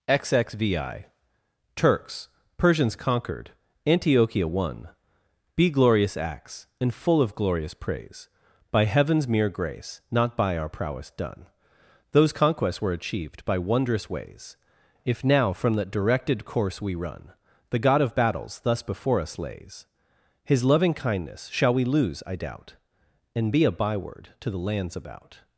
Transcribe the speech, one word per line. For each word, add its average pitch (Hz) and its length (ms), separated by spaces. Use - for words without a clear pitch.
X 139 260
X 120 220
V 104 200
I 65 300
"Turks, - 540
Persians 156 380
conquered, 120 560
Antiochia 127 600
won, 80 460
Be 170 140
glorious 117 460
acts, - 500
and 123 140
full 165 260
of 110 140
glorious 87 400
praise, - 540
By 107 140
Heaven's 143 420
mere 107 220
grace, 82 600
not 117 280
by 95 200
our 78 120
prowess 73 420
done: - 380
Those 151 180
conquests 151 500
were 98 120
achieved 85 520
by 95 140
wondrous 113 500
ways, 53 460
If 123 200
now 131 280
from 117 200
that 101 180
directed 107 540
course 101 360
we 98 140
run 82 380
The 120 100
God 139 200
of 123 140
Battles 110 460
thus 120 220
before 110 360
us 76 180
lays, - 500
His 131 180
loving 156 320
kindness 92 540
shall 123 260
we 131 80
lose, 120 420
I 92 120
doubt, - 400
And 113 160
be 151 140
a 107 80
byword 104 560
to - 120
the 95 80
lands 95 360
about. - 460